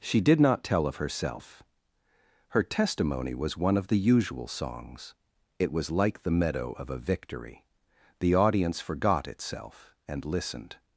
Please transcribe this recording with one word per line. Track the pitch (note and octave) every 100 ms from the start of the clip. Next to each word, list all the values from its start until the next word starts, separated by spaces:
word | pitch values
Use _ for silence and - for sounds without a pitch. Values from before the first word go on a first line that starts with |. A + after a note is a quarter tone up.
She | - A2+
did | F#2+ D#3
not | C#3+ A2
tell | - F#2 D2
of | -
herself. | D2 - D2+ A1+ - - - _ _ _ _ _ _ _ _
Her | A#2
testimony | F#2 - G#3+ - D#2+ C2 B1+ B1
was | D2+ D#2+
one | F2+ G2
of | G2
the | G#2
usual | G2+ B2 F#2+ B1+ A#1+
songs. | - C2 A#1+ A#1 B1+ - _ _ _ _ _
It | F2+
was | D#2+ D2
like | E2+ G#2 -
the | -
meadow | E2+ E2 C2+ B1 -
of | C2
a | C2
victory. | B1+ F#2 - B1 A#1 G#1+ _ _ _ _ _ _
The | F2
audience | F2+ G#2+ G#2 E2+ E2
forgot | - D2 G#2+ E2 C#2
itself | - - - A1 - - _ -
and | C#2+
listened. | D2 F2 - B1 G#1+ - _